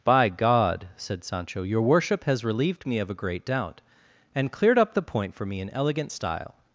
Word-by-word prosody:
"By 125 -1 +6
God," 110 +1 +3
said 95 -4 -7
Sancho, 90 0 -6
"your 110 +5 0
worship 175 - +3
has 135 -5 0
relieved 135 - -1
me 125 -4 -1
of 105 -1 -3
a - - -4
great 90 -2 -6
doubt, 130 0 -3 0.5
and 135 0 -1
cleared 235 +4 +5
up 220 -1 +4
the 200 - +2
point 105 - -4
for 105 - -7
me 100 -1 -6
in 95 +1 -7
elegant 150 +3 -2
style! - - -6
120 Hz, 205 wpm, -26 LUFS, 100-145 Hz, 0.5 s, By